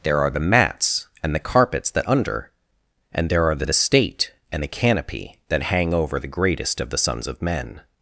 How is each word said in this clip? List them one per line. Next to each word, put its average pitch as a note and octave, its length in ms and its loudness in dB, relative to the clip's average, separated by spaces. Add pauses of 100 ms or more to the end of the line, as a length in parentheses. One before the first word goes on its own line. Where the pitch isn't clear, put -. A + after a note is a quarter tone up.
There D2 160 2
are C#2+ 100 2
the C2 100 -2
mats F2+ 680 0 (140)
and D2+ 140 0
the D2+ 40 0
carpets - 520 0
that - 160 0
under, G#2 440 -2 (640)
and E2 160 0
there E2 200 4
are D#2 60 2
the C#2 120 -2
the C#2 120 0
state - 600 2 (180)
and D#2 120 -4
the - 60 -4
canopy - 720 -2 (100)
that C#2+ 160 0
hang F2 300 0
over D2 240 0
the C#2 100 -6
greatest E2+ 520 -2
of C2 100 -6
the C#2 80 -4
sons A#1 300 -2
of B1+ 140 -8
men. F2 400 -4 (200)